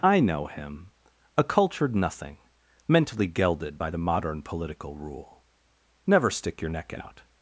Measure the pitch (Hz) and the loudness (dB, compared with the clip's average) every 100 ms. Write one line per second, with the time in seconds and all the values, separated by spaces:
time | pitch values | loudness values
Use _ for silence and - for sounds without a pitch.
0 | 185 196 110 76 76 - 73 73 90 _ | 6 6 4 2 -4 -10 -12 -14 -18 _
1 | _ _ _ - 147 - 190 - 139 107 | _ _ _ -2 2 4 2 0 0 0
2 | 87 - 71 71 _ _ _ _ - 165 | 0 -4 -14 -16 _ _ _ _ 2 4
3 | 151 107 98 80 92 82 78 73 78 87 | 4 0 0 2 2 2 -4 -6 -6 -2
4 | 85 85 82 78 - 85 80 76 73 73 | 0 0 -2 -6 -8 -8 -8 -8 -12 -12
5 | 76 65 - _ _ _ _ _ _ _ | -12 -12 -16 _ _ _ _ _ _ _
6 | - 196 117 - - - 80 80 - - | 2 4 4 -2 -6 -6 -6 -6 -8 -14
7 | - - _ _ | -14 -20 _ _